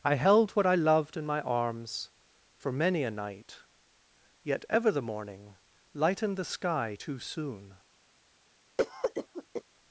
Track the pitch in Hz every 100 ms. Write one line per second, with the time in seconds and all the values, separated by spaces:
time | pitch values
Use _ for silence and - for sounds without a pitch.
0 | 143 143 170 214 214 208 185 180 156 156
1 | 147 160 151 147 131 120 117 117 113 -
2 | - _ _ _ _ _ 143 131 175 175
3 | 123 104 104 98 - - - _ _ _
4 | _ _ _ _ 147 135 - 233 226 147
5 | 117 107 104 98 104 98 _ _ _ 147
6 | 160 196 208 185 175 - 185 156 113 104
7 | - 135 - - 151 104 98 98 _ _
8 | _ _ _ _ _ _ _ - 554 -
9 | 466 - - 359 - - _ _ _